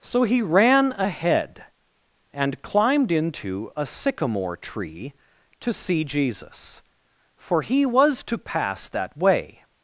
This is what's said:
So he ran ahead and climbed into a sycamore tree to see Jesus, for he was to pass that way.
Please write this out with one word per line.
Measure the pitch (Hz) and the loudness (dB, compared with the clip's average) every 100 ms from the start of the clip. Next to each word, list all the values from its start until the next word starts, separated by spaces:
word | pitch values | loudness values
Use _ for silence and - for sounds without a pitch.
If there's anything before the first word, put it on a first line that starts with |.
So | - 247 | -2 0
he | 233 247 | 2 2
ran | 196 175 233 269 269 | 4 6 6 6 4
ahead | 240 196 151 165 131 80 - - _ _ _ _ _ _ | 0 -4 -2 2 2 0 -12 -20 _ _ _ _ _ _
and | 135 139 131 | -2 -2 -2
climbed | - 208 226 294 226 | -2 2 2 2 2
into | 160 165 - 98 95 110 | 2 0 -4 -6 -6 -6
a | - | -6
sycamore | 143 - 277 - 135 107 92 | -6 -2 -4 0 -2 0 -2
tree | 87 - 113 82 80 131 _ _ _ _ _ | -6 -8 -8 -8 -8 -14 _ _ _ _ _
to | 247 | -6
see | - - 165 | -4 -2 -2
Jesus, | 151 147 139 107 - - - - _ _ _ _ _ | 0 0 -2 -2 -12 -14 -14 -14 _ _ _ _ _
for | _ - 170 | _ -2 -2
he | 127 269 | 2 0
was | 277 240 294 269 | 2 4 4 2
to | - 240 | -6 -8
pass | - 165 104 98 - | -4 -4 -2 -4 -6
that | 104 92 143 | -6 -6 0
way. | 190 139 78 - _ _ | 2 2 -2 -18 _ _